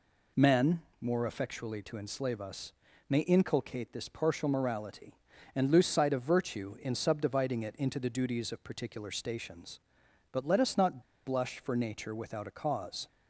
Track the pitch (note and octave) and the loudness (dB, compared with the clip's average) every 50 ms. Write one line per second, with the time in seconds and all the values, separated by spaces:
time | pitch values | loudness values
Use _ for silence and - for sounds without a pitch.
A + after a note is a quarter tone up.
0 | _ _ _ _ _ _ _ - C3+ C#3 C3+ B2 B2+ D#3 F3+ E3 - _ _ _ | _ _ _ _ _ _ _ 6 6 6 6 6 4 4 2 0 -4 _ _ _
1 | - A#2+ A#2+ A#2+ A#2+ A2+ - - C3+ - - - A#2+ A2+ A2 G#2 G2 - - G#2+ | -4 -2 -2 -2 -2 -4 -2 -4 -6 -6 -6 -10 -8 -8 -8 -8 -8 -8 -10 -10
2 | G2+ G2+ - - C#3 B2+ A#2+ G2+ G2+ F#2+ - - - - _ _ _ _ _ _ | -8 -10 -8 -4 -4 -4 -4 -4 -6 -10 -10 -12 -14 -16 _ _ _ _ _ _
3 | _ _ C3+ C#3+ D#3+ - F3+ F#3+ F#3 - - C3+ - - - B2+ A#2 _ - A#2 | _ _ 0 2 4 6 6 6 6 4 2 0 0 -2 -8 -8 -8 _ -10 -10
4 | - - - - D#3 D#3+ D3+ - - C#3+ C#3 C3+ C3 B2+ A#2 G#2+ G#2+ G#2 - - | -10 -10 -6 0 0 0 0 0 -2 0 0 0 0 -2 -2 -4 -6 -10 -14 -16
5 | - - - _ _ _ - - - - _ C3+ C3 C3+ D#3 F3 F3+ - - - | -20 -20 -20 _ _ _ -20 -20 -20 -6 _ 0 2 6 6 6 6 6 4 2
6 | D3 D3 C#3+ B2+ A#2+ C#3+ E3+ F3+ - - - G#2 G2 G2 G2 - - C3+ B2 - | 4 4 2 0 2 2 2 2 2 0 -8 -8 -8 -8 -10 -8 -4 -4 -4 0
7 | - D#3+ D#3 D3+ D3+ C#3 B2 C3+ C3 C3 B2+ A#2 A2 G#2+ - - C#3+ C3 - C#3+ | 2 0 2 2 0 0 0 0 0 0 -2 -4 -4 -6 -4 -2 -2 -2 -2 -2
8 | B2 B2 A#2 C3 B2+ A#2+ B2 A#2 A2+ - - - _ - A#2 - B2 A2+ - A2+ | -4 -2 0 0 -2 0 -2 -4 -4 -6 -8 -10 _ -12 -8 -8 -8 -8 -8 -10
9 | G#2+ G2 - - - B2 A#2 A#2 - - E2+ E2+ F2 - - - _ _ _ _ | -10 -8 -8 -6 -6 -4 -6 -6 -8 -10 -14 -16 -16 -18 -18 -18 _ _ _ _
10 | _ _ _ _ _ _ - C3 B2+ D3 F#3 G#3+ C4 - - - F#3+ F3+ C#3 B2+ | _ _ _ _ _ _ -4 -4 2 2 4 4 4 2 4 4 4 4 2 -4
11 | - _ _ _ _ - C3 B2+ B2+ - - - _ - B2 A#2+ A#2+ A2 G#2 - | -16 _ _ _ _ -2 0 0 0 -2 -6 -8 _ 0 0 0 0 0 -4 -8
12 | - A2+ A2 A2+ A2 - - G#2+ G#2 - _ - - D3+ C#3 G#2+ F2 E2+ - - | -8 -8 -6 -6 -6 -6 -8 -8 -8 -10 _ -4 -2 -2 -2 -2 -4 -8 -10 -12
13 | - _ _ _ _ | -12 _ _ _ _